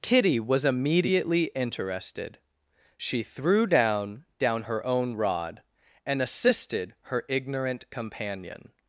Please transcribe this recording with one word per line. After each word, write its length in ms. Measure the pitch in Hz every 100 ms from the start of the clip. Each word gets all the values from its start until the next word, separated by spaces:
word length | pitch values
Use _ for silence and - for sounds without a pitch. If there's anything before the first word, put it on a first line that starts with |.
Kitty 380 | - 254 196 120
was 260 | 113 131
immediately 800 | 139 127 139 175 175 185 165 170 165
interested. 840 | 135 123 - 95 92 - - 87 - _ _ _ _ _ _
She 260 | - 123
threw 440 | 107 - 143 208 226
down 580 | 151 113 104 101 107 _ _
down 240 | 123 113
her 240 | 113 110 127
own 300 | 127 123 110
rod, 460 | 104 87 82 107 _ _ _ _ -
and 160 | 139
assisted 720 | 127 - 240 - - 107 90 _
her 220 | - 123 -
ignorant 640 | 135 131 135 131 127 -
companion. 840 | - 113 - 104 95 90 - - _